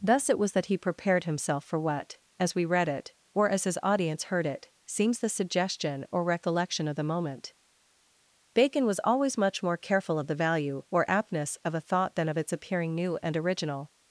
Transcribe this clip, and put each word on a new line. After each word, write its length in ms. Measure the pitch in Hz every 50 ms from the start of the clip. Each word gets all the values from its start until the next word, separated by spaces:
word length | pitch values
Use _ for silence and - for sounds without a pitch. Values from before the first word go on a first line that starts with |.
Thus 280 | - 190 240 277 - -
it 100 | 233 -
was 140 | 208 196 -
that 120 | 190 175
he 120 | - 196
prepared 480 | 175 - 185 165 - - 196 185 180 -
himself 380 | 170 151 143 - - 147 139 -
for 160 | - - 156
what, 380 | 156 160 147 143 - - - _ _ _ _ -
as 160 | 185 170 -
we 100 | 180 175
read 240 | 165 180 180 175 156
it, 240 | 139 135 - - _ _ _ _ _
or 160 | 202 208 202
as 160 | 196 190 -
his 140 | 190 165 - -
audience 420 | 190 202 208 180 160 156 - -
heard 220 | - 190 175 165
it, 220 | 147 135 - - - _ _ _
seems 340 | - - - 208 226 240 -
the 100 | - 214
suggestion 760 | - - 190 175 - 180 180 190 - - - 151 143 135 139 -
or 120 | - 180 175
recollection 640 | 175 170 170 - 175 170 175 175 - - - 156
of 80 | 151 147
the 80 | 160 151
moment. 500 | 151 160 175 175 151 135 - - - _ _ _ _ _ _ _ _ _ _ _ _ _ _ _ _ _ _ _ _ _
Bacon 320 | 226 262 285 - 302 262
was 140 | 220 196 - -
always 340 | 208 240 269 277 269 -
much 260 | 226 196 196 - - -
more 140 | 175 170
careful 420 | 170 - - 202 190 - - 165 156
of 80 | 143
the 80 | 151 156
value 480 | 147 165 160 165 160 147 143 139 135 - _
or 200 | - 175 160 -
aptness 480 | 185 202 220 _ 185 156 147 - - - _
of 100 | 165 160
a 80 | 160
thought 340 | - - 190 180 185 - _
than 120 | - 160
of 100 | 156 151
its 140 | 160 151 -
appearing 440 | 175 156 - - 190 175 165 165 160
new 220 | 165 175 185 165 -
and 160 | - 165 156
original. 540 | 160 160 180 185 - - 151 143 139 143 - _ _ _ _